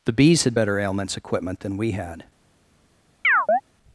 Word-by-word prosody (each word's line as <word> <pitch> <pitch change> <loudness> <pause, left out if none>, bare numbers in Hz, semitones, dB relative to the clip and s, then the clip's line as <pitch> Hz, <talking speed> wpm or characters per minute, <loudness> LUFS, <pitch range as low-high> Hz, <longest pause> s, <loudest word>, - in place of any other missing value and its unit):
"The 120 - -1
Bees 150 +6 +6
had 125 -2 0
better 105 -4 0
ailments 95 -2 -4
equipment 95 +1 -6
than 100 -2 -7
we 115 +2 -2
had. 85 -4 -10
100 Hz, 135 wpm, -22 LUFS, 95-115 Hz, -, Bees